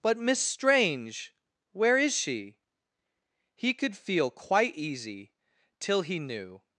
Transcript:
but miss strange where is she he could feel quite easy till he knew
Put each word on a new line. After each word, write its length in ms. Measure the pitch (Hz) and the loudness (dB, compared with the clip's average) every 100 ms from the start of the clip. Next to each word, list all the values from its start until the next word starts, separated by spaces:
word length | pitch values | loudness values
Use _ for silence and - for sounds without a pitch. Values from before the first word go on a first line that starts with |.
but 160 | 220 233 | 2 2
miss 220 | 233 262 | 2 2
strange 920 | - - 269 277 196 135 113 110 - _ _ _ _ | 0 0 4 4 4 0 -8 -12 -14 _ _ _ _
where 260 | 190 226 262 | 0 2 4
is 180 | 285 233 | 2 0
she 420 | - 117 101 _ _ _ _ _ _ _ _ _ _ | -2 -4 -6 _ _ _ _ _ _ _ _ _ _
he 200 | _ 240 | _ -4
could 220 | 254 269 196 | 0 -4 -4
feel 340 | - 180 131 | -2 0 0
quite 460 | - - 196 240 156 | -2 2 2 2 -2
easy 580 | 151 131 110 98 101 _ _ _ _ _ | -6 -6 -10 -12 -16 _ _ _ _ _
till 240 | - 202 | 0 0
he 160 | 160 175 | 0 -4
knew 440 | 139 110 92 92 _ | -4 -6 -8 -14 _